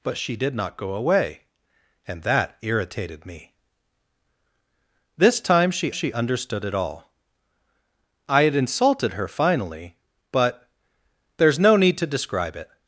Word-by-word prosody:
But - - -5
she 120 - -5
did 130 +2 -3
not 90 -5 -6
go 95 -1 -7
away, - - 0 0.7
and 85 -2 -10
that - - 0
irritated 110 -7 -5
me. 85 -4 -17 1.6
This 230 +8 +5
time 180 -3 +4
she 175 -2 -3
she 170 -2 -4
understood 120 -2 -4
it 100 0 -5
all. 95 -2 -6 1.2
I 140 +1 +5
had 150 -1 +3
insulted 250 - +1
her - - -6
finally, 85 - -2 0.3
but... 125 -1 0 0.7
there's 155 -2 +4
no 215 +3 +7
need 180 -3 +4
to 170 - -1
describe 105 - -4
it. - - -12
125 Hz, 135 wpm, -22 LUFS, -, 1.6 s, no